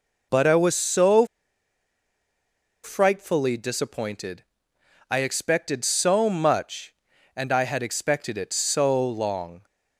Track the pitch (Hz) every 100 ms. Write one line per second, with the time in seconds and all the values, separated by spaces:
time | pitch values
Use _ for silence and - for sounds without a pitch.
0 | _ _ _ 131 147 165 175 - - -
1 | 185 214 233 _ _ _ _ _ _ _
2 | _ _ _ _ _ _ _ _ - -
3 | 196 196 - 165 131 120 123 - 131 -
4 | 107 104 98 90 _ _ _ _ _ _
5 | _ 127 135 - - 165 - 131 - -
6 | 180 202 220 175 156 113 - - - _
7 | _ _ _ - 131 127 123 135 117 -
8 | - 147 - 104 92 - - - 139 131
9 | 127 110 107 95 87 87 _ _ _